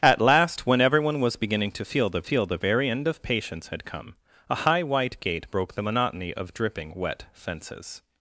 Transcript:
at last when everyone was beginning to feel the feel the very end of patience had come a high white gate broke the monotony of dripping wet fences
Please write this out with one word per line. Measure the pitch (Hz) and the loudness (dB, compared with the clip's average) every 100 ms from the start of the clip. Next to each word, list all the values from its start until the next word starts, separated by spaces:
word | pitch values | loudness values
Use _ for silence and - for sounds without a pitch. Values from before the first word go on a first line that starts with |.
at | 143 - | 8 6
last | 117 151 170 - | 6 6 4 -2
when | - 127 | 2 4
everyone | 131 151 151 151 | 6 4 2 0
was | 120 | -2
beginning | - 107 104 101 | -2 -2 0 -2
to | - | -6
feel | 104 143 107 | -4 -2 0
the | 90 | -2
feel | - 139 95 | 0 0 0
the | - | 0
very | 98 117 139 | 2 2 0
end | 120 156 | -2 -4
of | 156 | -6
patience | - 113 - 82 - | -4 -4 -2 -12 -10
had | - | -12
come | - 78 - - _ _ _ | -10 -12 -14 -20 _ _ _
a | |
high | - - 170 | 0 2 2
white | 160 135 127 - | 2 0 0 -4
gate | 95 82 - | -4 -4 -2
broke | 98 92 | -2 -2
the | - | -2
monotony | 104 117 123 90 87 | -2 0 0 -2 -8
of | - 90 | -6 -10
dripping | - 110 - 78 | -4 -4 -4 -10
wet | 82 87 - - | -6 -4 -6 -12
fences | - - 85 - - - - _ _ | -12 -10 -10 -12 -16 -16 -18 _ _